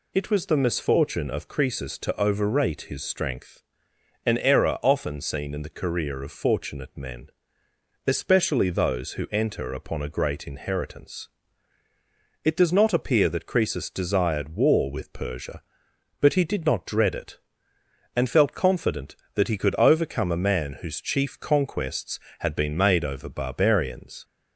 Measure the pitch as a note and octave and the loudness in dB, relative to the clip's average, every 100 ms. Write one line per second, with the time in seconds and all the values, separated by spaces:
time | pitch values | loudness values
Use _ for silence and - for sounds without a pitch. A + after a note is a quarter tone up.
0 | _ F#3+ - G3+ - D3 B2+ - - B2 | _ -4 0 -2 2 2 2 0 2 4
1 | D3+ E2+ C#2+ C#2+ - - C3+ - C2+ - | 4 0 -2 -4 -4 -2 -2 -2 -8 -6
2 | - - G#2 G2+ G#2 B2+ A2+ D2 - C#2+ | -6 0 0 2 0 2 0 -2 -8 -8
3 | - - C#2+ B1+ - - _ _ _ _ | -6 -4 -4 -6 -14 -20 _ _ _ _
4 | _ _ - A#2 B2+ C3+ E2 C#2 B2+ C#3 | _ _ 0 2 4 4 4 2 2 2
5 | D#2+ D2 - D2+ D2 D2 D2+ - F2+ F2 | 0 -6 -4 -4 -4 -4 -6 -4 -2 -2
6 | D2+ C2+ C#2+ - B2+ G#2+ - C#2+ C2 - | -2 -4 -8 -2 0 0 -2 -10 -10 -10
7 | C2+ A#1+ A#1+ _ _ _ _ _ _ _ | -10 -10 -14 _ _ _ _ _ _ _
8 | - C3 - F#3+ - C3+ F#2+ F#2 D#2+ B1+ | -4 -4 2 2 4 2 2 2 0 0
9 | C2 - - G#2 A2 - B1+ C2+ - D#2 | -6 -6 -4 -2 -2 -4 -6 -6 -6 -4
10 | D2 E2+ D#2 D2 - C#2 - F#2+ - - | -4 -2 -2 -2 -8 -8 -4 -4 -4 -10
11 | - - - _ _ _ _ _ _ _ | -14 -16 -16 _ _ _ _ _ _ _
12 | _ _ _ _ D#3+ D#3 E3+ F3+ G#3+ F3 | _ _ _ _ -4 2 4 4 4 2
13 | - A#2 F2 D#2+ - B2 A2 F2+ - - | 2 4 4 0 -2 0 0 -2 -6 -6
14 | F2+ G2 F2 D#2 D2 E2 C#3+ A2 C#2 C#2+ | 0 2 2 0 -4 0 2 2 0 -4
15 | - - C2 B1+ - - _ _ _ _ | -8 -8 -6 -6 -10 -14 _ _ _ _
16 | _ _ C#3+ F#3 E3+ G3+ D#3 G#2+ - G#2 | _ _ 2 4 0 0 0 0 0 0
17 | G2+ C#2+ - - _ _ _ _ _ _ | 0 0 -12 -20 _ _ _ _ _ _
18 | _ - B2+ D#3+ D3 - F#3 F#3 - D#2 | _ -2 4 4 4 2 2 2 0 -2
19 | C2+ - _ - G2+ G#2+ G2+ - A#2+ D#3+ | -10 -16 _ -2 0 2 0 4 4 4
20 | E3 - F#2 E2+ G2 F#2 C#2+ C2+ E2+ - | 0 -2 0 0 2 0 -2 -6 -8 -8
21 | - C#3 C#3 - - D3 C#3 - C2 - | -4 -2 -2 -6 0 0 0 -4 -4 -6
22 | - - - - E2 D2+ D2+ D#2 G2+ F2+ | -10 -14 -14 -6 -4 -2 -2 2 2 2
23 | D2 C2+ C#2+ C#2 C2 C2 G#2 G2+ C2 A#1+ | 0 -6 -8 -6 -6 0 2 2 0 -8
24 | - - - _ _ | -16 -20 -20 _ _